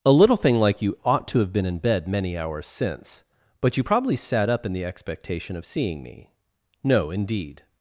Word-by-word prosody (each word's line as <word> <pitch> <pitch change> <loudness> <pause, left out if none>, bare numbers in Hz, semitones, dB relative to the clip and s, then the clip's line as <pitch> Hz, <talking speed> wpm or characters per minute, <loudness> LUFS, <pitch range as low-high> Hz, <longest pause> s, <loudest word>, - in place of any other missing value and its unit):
"A 135 - +7
little 205 - +8
thing 130 - +4
like 105 -1 +3
you 100 -1 -1
ought - - +2
to - - +2
have 95 -3 0
been 105 -2 +1
in 90 -1 -3
bed 95 0 0
many 95 -3 -2
hours 80 -2 -6
since; - - -6 0.4
but 125 +1 +1
you 130 - +2
probably 235 - +2
sat 120 -3 0
up 120 -1 0
in 95 - -4
the 90 -1 -4
expectation 90 0 -8
of 85 - -11
seeing 75 -5 -4
me?" - - -19 0.5
"No, 75 - +3
indeed." 95 -4 -5
100 Hz, 205 wpm, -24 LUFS, 90-120 Hz, 0.5 s, little